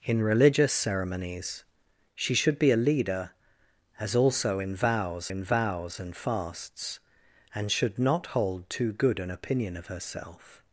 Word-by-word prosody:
In 115 -2 +1
religious 140 +6 +6
ceremonies 90 -1 -3 0.5
she - - -1
should 150 +5 +3
be 145 -3 +6
a 120 - +4
leader, 115 -8 +1 0.7
as 105 +1 -3
also 125 -6 +3
in 95 0 -4
vows 95 -5 -1
in 95 0 -6
vows 95 -6 -1
and 90 -2 -9
fasts, 90 -8 -5 0.6
and 105 -1 -3
should 115 0 +1
not 135 +7 +2
hold 95 -1 -2
too 115 -4 -2
good 120 -1 +2
an 90 -1 -6
opinion 105 -1 -3
of 85 - -12
herself. - - -11
105 Hz, 145 wpm, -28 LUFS, 90-125 Hz, 0.7 s, religious